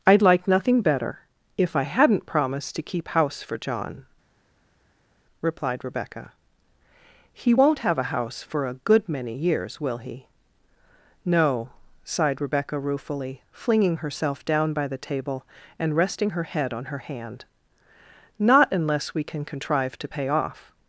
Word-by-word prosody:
"I'd 200 Hz, +2 st, +9 dB
like 180 Hz, 0 st, +6 dB
nothing 220 Hz, +7 st, +5 dB
better, 145 Hz, -, 0 dB, 0.4 s
if 180 Hz, -4 st, +1 dB
I 140 Hz, -, +4 dB
hadn't 215 Hz, -, +4 dB
promised 140 Hz, -2 st, -2 dB
to 160 Hz, -, -3 dB
keep 170 Hz, +1 st, -6 dB
house 155 Hz, -4 st, +1 dB
for -, -, -6 dB
John," -, -, -6 dB, 1.3 s
replied 150 Hz, -6 st, -2 dB
Rebecca. 130 Hz, -, -8 dB, 1.0 s
"He 240 Hz, -2 st, +3 dB
won't 275 Hz, +4 st, +6 dB
have 170 Hz, -, +1 dB
a 130 Hz, -1 st, -2 dB
house 120 Hz, 0 st, -4 dB
for 145 Hz, -4 st, -3 dB
a 125 Hz, -, -5 dB
good 200 Hz, +10 st, +4 dB
many 125 Hz, -6 st, -5 dB
years, 165 Hz, +1 st, -1 dB
will 125 Hz, -5 st, -3 dB
he?" 125 Hz, +2 st, -12 dB, 1.0 s
"No," 155 Hz, -9 st, +2 dB, 0.3 s
sighed 145 Hz, -2 st, 0 dB
Rebecca 145 Hz, 0 st, -2 dB
ruefully, 140 Hz, -2 st, -5 dB
flinging 205 Hz, -8 st, +2 dB
herself 145 Hz, -1 st, -4 dB
down 155 Hz, 0 st, +1 dB
by 145 Hz, -2 st, -2 dB
the 135 Hz, -1 st, -6 dB
table 135 Hz, -1 st, -5 dB, 0.3 s
and 160 Hz, -1 st, -1 dB
resting 195 Hz, +4 st, +1 dB
her 170 Hz, -2 st, -3 dB
head 145 Hz, -6 st, -3 dB
on 120 Hz, +3 st, -7 dB
her 140 Hz, +1 st, -6 dB
hand. 115 Hz, -6 st, -10 dB, 0.9 s
"Not 255 Hz, +6 st, +7 dB
unless 155 Hz, -5 st, -1 dB
we 155 Hz, -, 0 dB
can 150 Hz, -1 st, -7 dB
contrive 135 Hz, -4 st, -2 dB
to -, -, -7 dB
pay 140 Hz, -3 st, -5 dB
off 155 Hz, +2 st, -2 dB
150 Hz, 150 wpm, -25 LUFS, 135-175 Hz, 1.3 s, I'd